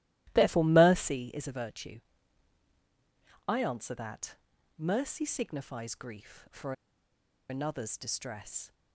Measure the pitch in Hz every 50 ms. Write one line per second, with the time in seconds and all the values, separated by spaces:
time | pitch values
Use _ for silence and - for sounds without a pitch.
0 | _ _ _ _ _ - _ 240 220 196 - 175 160 160 160 165 170 180 185 -
1 | - - 147 127 123 123 - - - 139 127 135 120 110 - - - - 107 117
2 | _ _ _ _ _ _ _ _ _ _ _ _ _ _ _ _ _ _ _ _
3 | _ _ _ _ _ _ - _ _ - 208 262 254 156 123 113 - - 127 -
4 | 117 107 110 - - - - _ _ _ _ _ _ _ _ - 156 170 196 240
5 | 285 - - - 311 - - - 226 - - 139 135 - 135 120 113 117 - _
6 | - 123 107 107 - - - - - - - - - 139 131 _ _ _ _ _
7 | _ _ _ _ _ _ _ _ _ - 131 135 143 156 147 135 113 110 - -
8 | - 117 - - - 131 120 120 - - - - - - _ _ _ _